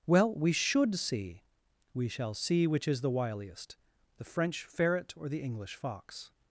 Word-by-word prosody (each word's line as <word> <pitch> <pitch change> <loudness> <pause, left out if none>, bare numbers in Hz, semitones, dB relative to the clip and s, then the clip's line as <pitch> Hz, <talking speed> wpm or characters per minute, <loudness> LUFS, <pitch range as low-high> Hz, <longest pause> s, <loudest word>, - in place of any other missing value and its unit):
Well, 195 +7 +7
we 170 -4 +2
should 230 - +4
see! 100 - -3 0.5
We 125 -1 -1
shall 110 -1 -5
see 170 - +3
which 155 -1 0
is 140 -5 +1
the 140 -1 +1
wiliest 105 -7 -5 0.4
the - - -11
French 170 -1 -2
ferret 175 +1 0
or 150 - -8
the 155 +2 -4
English 110 -7 -7
fox." - - -9
145 Hz, 165 wpm, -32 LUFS, 115-170 Hz, 0.5 s, Well